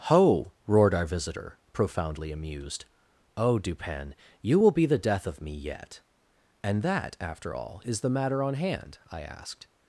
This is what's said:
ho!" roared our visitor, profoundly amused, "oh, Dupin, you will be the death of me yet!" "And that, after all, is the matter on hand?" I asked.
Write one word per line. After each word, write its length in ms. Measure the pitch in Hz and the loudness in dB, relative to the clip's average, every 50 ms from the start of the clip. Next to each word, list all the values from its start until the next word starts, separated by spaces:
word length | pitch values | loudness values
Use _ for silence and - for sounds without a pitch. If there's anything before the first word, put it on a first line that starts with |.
| - | 4
ho!" 460 | - 151 180 196 170 101 80 - - _ _ _ | 6 6 8 8 8 6 4 0 -6 _ _ _
roared 260 | - 104 107 104 101 92 | 4 6 8 8 6 6
our 120 | 87 87 | 2 0
visitor, 540 | 80 90 85 78 - - - 98 - - _ _ _ _ | -2 -2 -4 -4 -6 -8 -10 -12 -12 -16 _ _ _ _
profoundly 580 | - 107 92 - - 82 80 76 80 80 78 | 0 0 0 0 -4 -4 -4 -6 -6 -8 -8
amused, 540 | 76 78 78 78 73 71 71 71 - - - _ _ _ _ _ _ _ _ _ _ | -8 -8 -8 -8 -8 -10 -10 -10 -12 -12 -14 _ _ _ _ _ _ _ _ _ _
"oh, 220 | - 113 123 120 110 | 0 2 2 2 2
Dupin, 560 | - 95 80 - - 90 76 69 71 71 - _ - - _ _ | 0 -4 -6 -6 -8 -8 -8 -8 -10 -12 -14 _ -20 -20 _ _
you 180 | - 104 143 | 0 2 4
will 140 | 190 220 214 | 6 6 6
be 140 | 156 165 160 | 6 6 2
the 120 | 143 147 | 4 2
death 300 | 117 - 113 101 95 - | 2 2 0 0 0 -2
of 140 | 95 80 - | -6 -8 -8
me 120 | 80 76 73 | -10 -10 -10
yet!" 460 | 73 71 73 69 - - _ - - _ _ _ _ _ _ _ _ _ _ _ _ - | -8 -8 -10 -10 -10 -14 _ -20 -20 _ _ _ _ _ _ _ _ _ _ _ _ -4
"And 180 | 101 101 104 | -2 0 0
that, 340 | 107 175 196 165 110 - - _ | 0 0 -2 -2 -4 -8 -10 _
after 340 | 90 85 80 - - 90 - | -8 -8 -8 -8 -10 -8 -6
all, 280 | 62 - - - - - | -6 -8 -8 -12 -10 -8
is 160 | 120 117 107 | -6 -6 -2
the 80 | - 127 | -2 -2
matter 340 | 127 135 135 135 135 135 135 | 0 0 0 -2 0 -2 -2
on 120 | 139 139 | -2 -2
hand?" 420 | 139 175 190 151 80 - 71 - - _ _ | -2 -2 -4 -4 -6 -8 -14 -20 -20 _ _
I 100 | 85 82 | -12 -10
asked. 460 | 73 76 - - - - - _ - _ _ _ _ | -10 -10 -12 -14 -14 -16 -16 _ -20 _ _ _ _